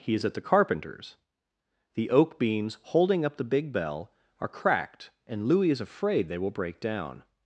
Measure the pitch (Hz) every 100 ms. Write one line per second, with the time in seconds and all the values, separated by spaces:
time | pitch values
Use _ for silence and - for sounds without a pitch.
0 | - 110 104 - - 190 196 82 76 -
1 | - - _ _ _ _ _ _ _ -
2 | 113 131 160 - 117 107 107 - - 165
3 | 185 190 147 - 117 135 156 110 80 76
4 | 90 _ _ _ - - 196 110 - -
5 | - _ - 110 110 185 180 131 101 -
6 | 202 170 82 87 95 104 87 85 113 107
7 | 76 64 _ _